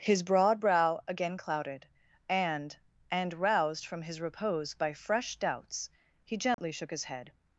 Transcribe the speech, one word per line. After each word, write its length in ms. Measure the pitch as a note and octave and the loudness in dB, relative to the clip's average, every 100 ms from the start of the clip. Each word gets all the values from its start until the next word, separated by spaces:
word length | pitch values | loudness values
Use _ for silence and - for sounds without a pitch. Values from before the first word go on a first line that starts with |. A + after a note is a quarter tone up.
His 200 | - G3 | 4 2
broad 360 | F3+ F#3+ G3 A3 | 4 6 6 4
brow 420 | G#3 F3 E3 E3 - | 4 6 4 2 -6
again 300 | F#3 E3+ F#3 | -4 -4 -4
clouded, 500 | - D3+ C#3 C3+ - _ _ _ - | -4 -4 -4 -10 -16 _ _ _ -2
and 480 | F#3+ F3 D3+ D3 - _ _ _ | 0 0 -2 -6 -12 _ _ _
and 240 | F3+ F3+ | -2 -2
roused 520 | E3 F#3+ G#3 D#3 D#3+ - | 0 2 4 2 -2 -8
from 140 | E3+ | -10
his 180 | D#3+ D#3+ | -8 -6
repose 560 | E3 - G#3+ E3 D3 | -8 -4 -2 -2 -4
by 200 | - D#3 | -2 -2
fresh 420 | D3+ - A3 A#3+ - | -2 -2 -2 -2 -4
doubts, 540 | F#3 B2+ - - - _ _ _ | -2 -4 -8 -12 -12 _ _ _
he 140 | _ A3 | _ -4
gently 340 | B3+ A#3+ E3+ | -2 -2 -4
shook 180 | D#3 D3+ | -8 -8
his 140 | D#3 | -8
head. 280 | - B2+ B2 _ _ | -8 -10 -12 _ _